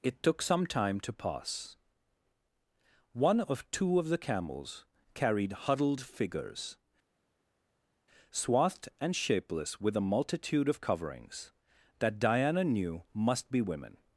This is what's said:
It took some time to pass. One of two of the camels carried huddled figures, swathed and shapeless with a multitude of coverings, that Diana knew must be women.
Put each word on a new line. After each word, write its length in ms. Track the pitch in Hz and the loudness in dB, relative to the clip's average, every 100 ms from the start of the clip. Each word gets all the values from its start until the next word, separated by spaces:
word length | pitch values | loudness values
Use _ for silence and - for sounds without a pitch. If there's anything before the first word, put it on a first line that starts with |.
It 200 | 131 - | -2 2
took 180 | 165 156 | 2 2
some 240 | - 180 | 0 2
time 340 | 180 123 101 98 | 2 2 0 0
to 120 | - | -4
pass. 640 | 107 95 69 - - - - _ _ _ _ _ _ _ _ _ _ _ _ _ | -4 -4 -4 -8 -10 -12 -18 _ _ _ _ _ _ _ _ _ _ _ _ _
One 260 | 117 147 226 | 2 4 4
of 300 | 196 135 - | 2 -4 -4
two 300 | - 185 180 | -2 2 2
of 100 | 160 | 2
the 80 | 165 | -2
camels 680 | - 101 85 67 69 - _ _ _ | 0 -2 -2 -8 -10 -14 _ _ _
carried 560 | - 123 107 98 98 - | 0 2 4 0 -2 0
huddled 320 | 139 143 139 | 2 2 0
figures, 800 | 131 - 101 82 53 - - - _ _ _ _ _ _ _ _ _ _ _ _ _ - _ | -6 -4 -2 -2 -8 -10 -12 -14 _ _ _ _ _ _ _ _ _ _ _ _ _ -20 _
swathed 580 | - - 123 175 - - _ | -6 2 4 4 0 -16 _
and 160 | 156 | -4
shapeless 640 | 185 - 101 - 82 73 - | -2 0 0 0 -6 -4 -2
with 160 | 104 | 0
a 140 | 104 98 | 2 2
multitude 580 | 104 147 170 - 151 139 | 0 0 -4 0 0 2
of 140 | 147 | 0
coverings, 720 | - 87 80 64 55 - - _ _ _ _ _ | 0 -2 -2 -10 -14 -16 -16 _ _ _ _ _
that 220 | 110 107 | -2 2
Diana 420 | 113 123 139 175 | 2 4 2 2
knew 400 | 180 110 90 80 - | 2 2 0 -4 -8
must 380 | 107 110 127 - | 0 0 0 0
be 100 | 131 | 0
women. 360 | 104 78 58 50 _ | 0 -4 -8 -18 _